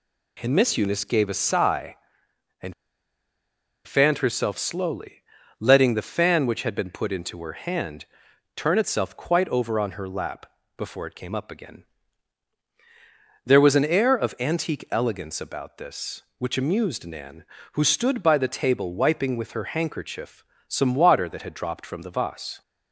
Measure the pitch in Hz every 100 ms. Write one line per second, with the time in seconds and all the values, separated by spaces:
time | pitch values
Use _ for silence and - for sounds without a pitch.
0 | _ _ _ - 120 147 247 - 98 101
1 | - 113 98 95 - 180 135 76 69 -
2 | _ _ _ _ _ _ 92 - _ _
3 | _ _ _ _ _ _ _ _ - 139
4 | 143 139 127 - 110 98 - 175 180 107
5 | - - _ - - _ 110 135 131 107
6 | - - 175 170 127 113 123 101 92 -
7 | 101 92 87 90 82 - - 180 87 73
8 | - _ _ _ _ - 151 196 - -
9 | 95 - - 175 185 127 113 110 101 92
10 | 95 95 85 - - _ _ - 104 98
11 | 82 - 90 107 - 78 78 76 _ _
12 | _ _ _ _ _ _ _ _ _ -
13 | - _ _ _ 123 139 143 135 151 175
14 | 247 254 120 - 131 165 - 147 - 110
15 | 123 92 78 - 76 73 73 - 71 -
16 | - - _ _ 123 - 135 208 214 117
17 | 85 78 69 80 - - - - 151 -
18 | 247 247 165 151 127 - 135 113 90 90
19 | 135 156 135 120 113 117 101 156 165 -
20 | 85 - 76 - _ _ _ - 131 127
21 | 175 135 87 85 90 80 85 82 - 82
22 | 87 131 98 - - - _ _ _